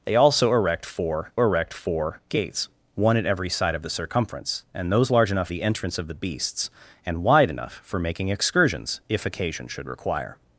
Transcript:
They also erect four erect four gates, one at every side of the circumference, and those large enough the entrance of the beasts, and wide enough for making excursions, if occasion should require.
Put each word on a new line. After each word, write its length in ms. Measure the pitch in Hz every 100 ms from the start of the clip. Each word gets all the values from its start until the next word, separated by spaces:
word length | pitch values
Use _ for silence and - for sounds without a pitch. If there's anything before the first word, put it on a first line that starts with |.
They 100 | -
also 360 | 110 143 139 120
erect 340 | 120 92 85
four 460 | - - 82 78 - -
erect 340 | 117 85 82
four 460 | - - 80 78 - _
gates, 400 | - 95 - - _ _
one 220 | - 107 113
at 100 | 90
every 220 | 95 90
side 260 | - 87
of 80 | 82
the 60 | 80
circumference, 760 | - 82 123 113 67 - - _
and 180 | - 87
those 200 | 107 127
large 200 | 120 107
enough 180 | 98 90
the 160 | 87
entrance 340 | 107 110 90 87
of 120 | 80
the 60 |
beasts, 540 | 78 95 71 - - - - - -
and 180 | - 85
wide 260 | 95 151 113
enough 320 | 65 58 -
for 160 | - 92
making 300 | 82 85 95
excursions, 720 | 101 - 180 156 78 55 - _
if 180 | 107
occasion 420 | 95 - 87 - 60
should 200 | - 67
require. 500 | 64 95 76 58 - _